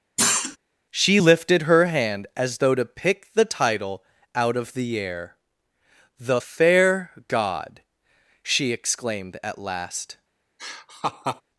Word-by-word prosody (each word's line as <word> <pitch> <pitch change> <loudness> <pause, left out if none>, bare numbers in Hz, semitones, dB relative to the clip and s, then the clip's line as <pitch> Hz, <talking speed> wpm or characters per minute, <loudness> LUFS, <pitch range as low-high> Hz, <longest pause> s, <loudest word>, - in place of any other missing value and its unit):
She 200 +2 +5
lifted 165 -1 +5
her 165 +2 +6
hand 105 - -2
as 125 -2 -3
though 130 -1 +3
to 125 -1 -1
pick 195 +11 -3
the 225 +1 +5
title 105 - -2 0.3
out 120 0 0
of 120 0 -6
the 120 -3 -5
air. 90 -4 -8 0.8
"The 125 0 -1
Fair 180 +5 +3 0.2
God," - - -4 0.6
she 135 -5 +1
exclaimed 105 -5 -4
at 105 - -8
last. 90 -3 -8
125 Hz, 110 wpm, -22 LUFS, 105-170 Hz, 0.8 s, her